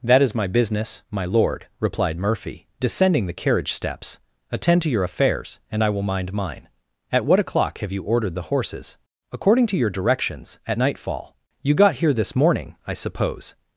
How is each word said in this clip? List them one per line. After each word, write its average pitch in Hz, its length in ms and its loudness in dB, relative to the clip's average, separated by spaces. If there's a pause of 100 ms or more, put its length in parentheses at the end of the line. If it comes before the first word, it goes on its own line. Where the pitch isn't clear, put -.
"That 123 200 6
is 123 100 2
my 107 140 -2
business, 107 640 0
my 98 140 -4
lord," 92 420 0 (120)
replied 92 380 -2
Murphy, 98 500 -4 (120)
descending 135 480 2
the 85 100 -6
carriage 104 340 0
steps; - 460 -6 (340)
"attend 170 300 2
to 165 80 -2
your 107 140 0
affairs, 90 560 -2 (100)
and 107 140 -2
I 107 80 2
will 101 100 -2
mind 95 320 -4
mine." 95 360 -6 (420)
"At 120 140 2
what 170 140 4
o'clock 131 400 -2
have 95 120 -6
you 98 100 -4
ordered 107 320 0
the 87 160 -8
horses?" - 480 -4 (340)
"According 233 360 2
to 196 100 -2
your 113 140 2
directions, 92 760 -2
at 113 140 -2
nightfall." 117 600 -4 (260)
"You 139 120 2
got 170 220 4
here 156 160 4
this 113 240 0
morning, 131 400 2 (100)
I 98 80 -4
suppose?" - 640 -4 (200)